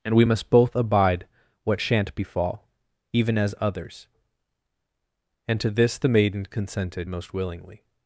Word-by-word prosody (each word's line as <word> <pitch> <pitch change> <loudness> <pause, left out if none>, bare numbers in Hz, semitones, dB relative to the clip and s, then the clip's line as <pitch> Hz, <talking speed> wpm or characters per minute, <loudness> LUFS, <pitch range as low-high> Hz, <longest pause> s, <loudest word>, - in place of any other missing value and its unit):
And 110 +1 -1
we 115 +1 +8
must 115 -7 0
both 120 0 +6
abide 100 -6 +2 0.4
what - - 0
shan't 105 -4 0
befall, 90 -3 -4 0.4
even 115 -1 +1
as 100 -1 0
others." 95 -5 -6 1.4
And 115 -2 -1
to 115 - 0
this 115 +2 +2
the 145 - +1
maiden 105 -4 +2
consented 95 -3 -6
most 90 -2 -9
willingly. 90 -4 -8
105 Hz, 140 wpm, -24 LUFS, 95-115 Hz, 1.4 s, we